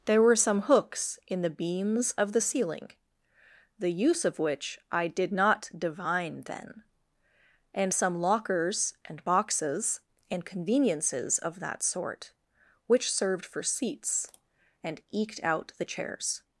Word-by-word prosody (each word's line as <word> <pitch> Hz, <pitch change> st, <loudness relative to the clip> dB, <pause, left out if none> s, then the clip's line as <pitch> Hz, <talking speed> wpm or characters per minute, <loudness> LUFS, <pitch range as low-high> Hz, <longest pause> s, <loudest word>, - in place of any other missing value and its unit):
There 215 Hz, 0 st, +6 dB
were 235 Hz, +1 st, +8 dB
some 215 Hz, -3 st, +5 dB
hooks 280 Hz, -, +3 dB
in 185 Hz, -, -3 dB
the 170 Hz, -, +1 dB
beams 195 Hz, +9 st, -1 dB
of 205 Hz, 0 st, 0 dB
the 230 Hz, -, +4 dB
ceiling, 235 Hz, +2 st, -1 dB, 0.9 s
the 180 Hz, -5 st, -1 dB
use 310 Hz, -, +2 dB
of -, -, -1 dB
which 150 Hz, -3 st, -2 dB
I 170 Hz, 0 st, +1 dB
did 180 Hz, +3 st, -2 dB
not 200 Hz, +2 st, +3 dB
divine 170 Hz, 0 st, -3 dB
then; 220 Hz, -, -13 dB, 0.9 s
and 190 Hz, -1 st, +1 dB
some 180 Hz, -2 st, +2 dB
lockers 195 Hz, +1 st, +1 dB
and 155 Hz, +2 st, -15 dB
boxes 180 Hz, -1 st, +1 dB, 0.3 s
and 180 Hz, -3 st, -5 dB
conveniences 200 Hz, -, +1 dB
of -, -, -7 dB
that -, -, -7 dB
sort, -, -, -2 dB, 0.5 s
which 245 Hz, +1 st, +4 dB
served 190 Hz, -3 st, 0 dB
for -, -, -8 dB
seats -, -, -1 dB, 0.5 s
and -, -, -7 dB
eked 215 Hz, +1 st, -4 dB
out 160 Hz, -1 st, -1 dB
the -, -, -4 dB
chairs. -, -, -4 dB
195 Hz, 135 wpm, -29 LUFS, 175-220 Hz, 0.9 s, were